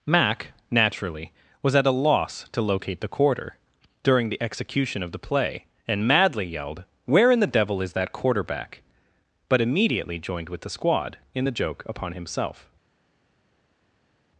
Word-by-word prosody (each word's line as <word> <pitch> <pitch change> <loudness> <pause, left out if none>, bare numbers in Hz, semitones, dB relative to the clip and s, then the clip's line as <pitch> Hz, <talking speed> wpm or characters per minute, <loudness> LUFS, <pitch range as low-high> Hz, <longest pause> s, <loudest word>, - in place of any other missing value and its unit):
Mac - - +3 0.2
naturally 80 -3 +1 0.3
was 140 0 +2
at 140 -1 +6
a 135 - +6
loss 140 +4 +1
to 120 - 0
locate 95 -3 -2
the 105 - -4
quarter, 140 +4 0 0.4
during 125 -4 +4
the - - -5
execution 115 -1 -3
of 85 - -8
the - - -9
play - - -2 0.2
and 105 -1 0
madly 145 - +5
yelled, 85 +1 -8 0.2
'Where 195 - +7
in 250 -2 +6
the 210 - +4
devil 105 - +1
is 95 -2 -5
that 95 +1 -2
quarterback?' 130 -1 -3 0.7
But 130 -2 +4
immediately 125 - +1
joined 85 0 -7
with - - -9
the - - -9
squad - - -1 0.2
in 130 0 -1
the 135 - 0
joke 120 - -4
upon 90 -1 -7
himself." 85 -2 -6
115 Hz, 155 wpm, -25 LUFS, 90-135 Hz, 0.7 s, Where